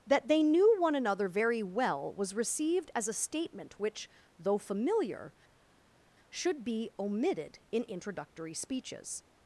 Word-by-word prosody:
That 280 0 +4
they 305 +1 +6
knew 360 +9 +8
one 330 -3 +4
another 205 -6 +1
very 220 +4 +2
well 195 - -1
was 195 -1 -3
received 310 - 0
as 225 - +1
a 225 - -2
statement 320 - -4
which, 215 +1 -4 0.3
though 200 +4 +2
familiar, 220 - -1 1.0
should 345 -9 -2
be 225 -2 -3
omitted 205 - -2
in 230 +2 0
introductory 165 -6 -10
speeches. 255 - -6
230 Hz, 135 wpm, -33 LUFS, 200-305 Hz, 1.0 s, knew